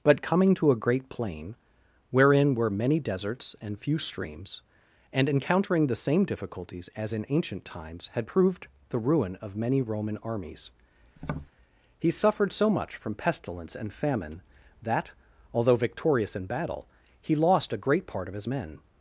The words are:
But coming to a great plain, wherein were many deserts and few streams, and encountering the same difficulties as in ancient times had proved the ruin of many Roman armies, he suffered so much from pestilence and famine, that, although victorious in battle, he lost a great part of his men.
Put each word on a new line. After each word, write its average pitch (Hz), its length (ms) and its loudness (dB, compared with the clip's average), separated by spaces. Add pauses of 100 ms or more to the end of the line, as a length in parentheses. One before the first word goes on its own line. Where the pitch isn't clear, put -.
But 147 180 6
coming 190 340 6
to 156 160 4
a 123 40 4
great 120 340 0
plain, 90 460 -6 (540)
wherein 139 460 6
were 113 160 0
many 120 280 2
deserts 104 600 -4
and 104 180 -8
few 151 180 0
streams, 85 640 -4 (500)
and 135 160 2
encountering 160 580 2
the 120 80 2
same 165 300 2
difficulties 92 720 -8
as 107 180 -4
in 107 160 -4
ancient 139 360 -2
times 82 480 -12
had 113 160 -4
proved 185 420 0 (220)
the 123 100 -2
ruin 110 380 0
of 101 180 -12
many 127 260 0
Roman 107 360 -4
armies, 90 540 -10 (1300)
he 165 120 2
suffered 208 420 2
so 214 160 2
much 151 260 -2
from 110 200 -8
pestilence 87 600 -4
and 104 180 -8
famine, 92 500 -4 (400)
that, 120 300 -2 (400)
although 120 240 4
victorious 117 600 0
in 95 80 -6
battle, 127 420 -6 (320)
he - 160 -2
lost 160 380 2
a 110 60 -6
great 139 260 0
part 95 240 -8
of 95 60 -12
his 104 120 -8
men. 101 380 -8 (180)